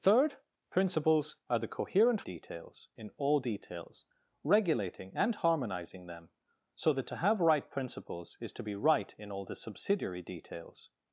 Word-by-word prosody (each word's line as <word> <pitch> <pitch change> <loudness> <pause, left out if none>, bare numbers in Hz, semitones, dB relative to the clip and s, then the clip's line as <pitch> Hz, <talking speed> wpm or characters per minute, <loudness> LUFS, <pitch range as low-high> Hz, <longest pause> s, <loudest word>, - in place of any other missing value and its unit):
Third. 265 +9 +5 0.3
Principles 160 -5 +3
are 120 -2 +3
the 115 - -3
coherent 220 - +3
details 85 -1 -10
in 105 -2 -9
all 145 +1 +3
details, 100 -8 -6 0.4
regulating 145 - +2
and 235 - +3
harmonizing 95 - -1
them, 85 -1 -10 0.5
so 155 - +3
that 135 -2 -2
to - - -5
have 205 +4 +3
right 160 -4 +4
principles 100 -10 -5
is - - -4
to - - -7
be 105 -1 -4
right 140 -3 +3
in 105 -1 -9
all 100 0 -5
the - - -6
subsidiary 105 - -1
details. 85 -1 -10
130 Hz, 150 wpm, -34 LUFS, -, 0.5 s, Third